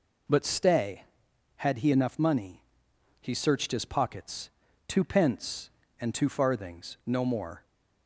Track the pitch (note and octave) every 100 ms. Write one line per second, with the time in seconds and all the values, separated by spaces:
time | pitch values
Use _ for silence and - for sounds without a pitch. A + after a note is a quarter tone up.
0 | _ _ - C#3+ - - F#3+ D#3+ G2+ F2+
1 | - _ _ _ _ _ C#3+ B2 D3 C3+
2 | B2+ - D#3+ C#3 F#2+ - _ _ _ _
3 | _ _ - A#2+ - C#3 - A#2+ - -
4 | B2 G2 - - - _ _ _ - -
5 | - G3+ D#3 G#2 - - - _ _ _
6 | A#2 - C#3 - C3 A#2+ F#2 E2+ - -
7 | - B2+ B2+ A#2 E2+ E2+ _ _ _ _